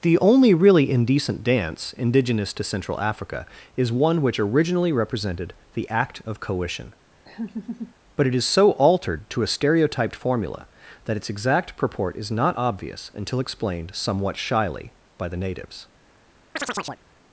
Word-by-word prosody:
The 170 0 +5
only 220 +2 +7
really 170 -6 +7
indecent 135 +2 +1
dance 120 -10 -1
indigenous 120 -5 +1
to - - -6
Central - - -5
Africa - - -5 0.3
"is 125 -2 0
one 155 +6 +2
which 125 -3 0
originally 165 - +2
represented 110 - -3 0.2
the - - -5
act - - -2
of 110 -1 -8
coition, 90 -3 -6 1.2
but 145 -4 +2
it 130 0 +1
is 125 0 +2
so 195 +9 +6
altered 175 - +2
to 120 - -2
a 105 - -1
stereotyped 145 -6 +2
formula 125 -7 -4 0.4
that 110 - -2
its 105 - -7
exact 115 +6 -1
purport - - -3
is 110 0 -8
not 145 +11 +1
obvious 120 -6 -5
until 105 +5 -5
explained 90 -9 -5
somewhat 95 -3 -3
shyly - - -2 0.2
by 90 - -6
the 90 0 -9
natives... 95 0 -8
125 Hz, 140 wpm, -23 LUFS, 105-150 Hz, 1.2 s, only